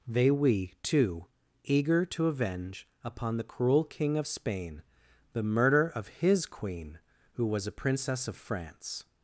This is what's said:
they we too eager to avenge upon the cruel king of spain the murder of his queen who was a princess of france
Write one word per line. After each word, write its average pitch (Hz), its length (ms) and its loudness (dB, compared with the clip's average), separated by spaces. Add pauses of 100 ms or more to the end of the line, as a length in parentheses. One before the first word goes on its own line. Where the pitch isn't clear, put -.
they 123 240 4
we 120 500 2
too 92 460 0 (360)
eager 147 420 2
to 165 240 -2
avenge 95 600 -4 (160)
upon 117 340 -4
the 113 60 -2
cruel 131 400 2
king 151 340 -2
of 147 100 -2
spain 87 580 -6 (500)
the 110 100 -2
murder 135 500 4
of 107 140 -6
his 185 380 0
queen 82 520 -10 (360)
who 120 120 -2
was 107 220 -2
a 101 40 -4
princess 131 580 -4
of 104 80 -10
france - 680 -10 (180)